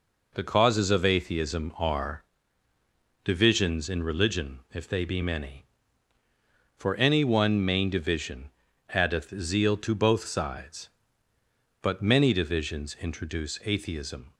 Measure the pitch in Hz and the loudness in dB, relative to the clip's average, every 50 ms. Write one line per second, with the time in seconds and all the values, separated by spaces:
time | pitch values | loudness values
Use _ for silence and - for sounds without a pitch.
0 | _ _ _ _ _ _ _ - 92 - - 107 113 123 110 107 101 92 101 92 | _ _ _ _ _ _ _ -8 -6 2 4 6 6 6 6 4 2 2 2 4
1 | 87 98 95 90 - - 87 80 80 73 87 82 78 76 - - 82 80 76 71 | 4 4 2 2 0 -2 -4 -2 -2 -2 -2 -4 -4 -6 -4 -2 -2 0 0 -2
2 | 67 73 76 - _ _ _ _ _ _ _ _ _ _ _ _ _ _ _ _ | -4 -6 -8 -10 _ _ _ _ _ _ _ _ _ _ _ _ _ _ _ _
3 | _ _ _ _ _ - 95 80 110 117 107 - 101 85 82 80 78 92 95 87 | _ _ _ _ _ -2 2 6 6 6 6 4 2 0 0 -2 -4 -4 -4 -4
4 | 80 82 78 80 101 117 98 92 76 67 67 67 - _ - 87 80 - 101 92 | -4 -4 0 2 2 2 2 -4 -6 -6 -12 -16 -20 _ -12 -12 -8 -4 -4 -4
5 | 90 85 95 90 87 87 82 78 73 69 67 69 _ _ _ _ _ _ _ _ | -2 -2 -4 -4 -2 -2 -4 -4 -6 -10 -14 -18 _ _ _ _ _ _ _ _
6 | _ _ _ _ _ _ _ _ _ _ _ _ _ _ _ _ - 98 95 104 | _ _ _ _ _ _ _ _ _ _ _ _ _ _ _ _ -2 -2 0 2
7 | 123 143 151 151 147 127 113 110 107 107 107 104 95 92 92 95 98 95 90 92 | 2 4 4 4 2 4 4 4 4 4 2 2 2 2 2 0 0 0 -2 -2
8 | 78 87 85 76 - - 71 64 69 71 _ _ _ _ _ _ _ - - 95 | 0 0 -2 -2 -2 -8 -10 -12 -14 -18 _ _ _ _ _ _ _ -4 0 0
9 | 90 85 85 80 - - 98 101 90 80 95 104 104 104 104 104 - - 113 98 | 0 0 0 -4 -6 -6 -10 -8 -4 -2 0 2 2 2 0 0 -2 -4 -2 2
10 | 110 110 113 110 - - - - 80 69 65 65 64 - - - - _ _ _ | 4 2 2 2 -2 -6 -6 -6 -4 -6 -8 -12 -14 -16 -16 -18 -18 _ _ _
11 | _ _ _ _ _ _ _ _ _ _ _ _ _ _ _ _ - 98 92 - | _ _ _ _ _ _ _ _ _ _ _ _ _ _ _ _ -2 -2 -2 0
12 | 98 104 123 139 143 131 107 92 85 78 85 80 76 - 82 76 71 67 - - | 2 4 4 6 6 4 2 2 0 0 -2 -2 -2 -4 -6 -8 -8 -10 -10 -8
13 | - 85 78 - 80 78 85 82 78 73 - - - 107 104 98 - - 82 76 | -8 -8 -6 -8 -10 -6 -6 -6 -6 -6 -10 -10 -4 -4 -4 -2 -2 -6 -8 -8
14 | 69 69 78 67 64 - _ | -8 -10 -12 -14 -14 -18 _